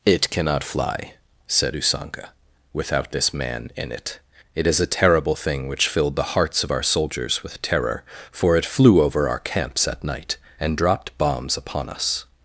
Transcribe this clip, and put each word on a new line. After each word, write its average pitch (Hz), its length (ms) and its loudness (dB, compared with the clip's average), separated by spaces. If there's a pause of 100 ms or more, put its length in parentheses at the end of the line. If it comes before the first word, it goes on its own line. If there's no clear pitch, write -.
"It 90 260 4
cannot 76 320 0
fly," - 500 -6 (320)
said - 300 -2
Usanga, - 540 -4 (440)
"without 71 380 -2
this 67 220 -2
man 60 440 -6
in 67 140 -8
it. - 280 -10 (360)
It 80 100 0
is 82 140 4
a 87 60 4
terrible 80 500 4
thing 67 320 -4
which 69 200 0
filled 73 280 0
the - 180 -2
hearts - 300 0
of - 80 -4
our 67 140 -2
soldiers 73 580 -2
with - 200 -14
terror, 62 420 -2 (260)
for 85 280 4
it 80 80 0
flew 107 360 8
over 73 260 2
our 62 120 -4
camps - 480 -4
at - 160 -6
night 71 320 -6 (240)
and 78 160 -2
dropped 85 420 0
bombs 71 380 0
upon - 320 -8
us. - 380 -6 (200)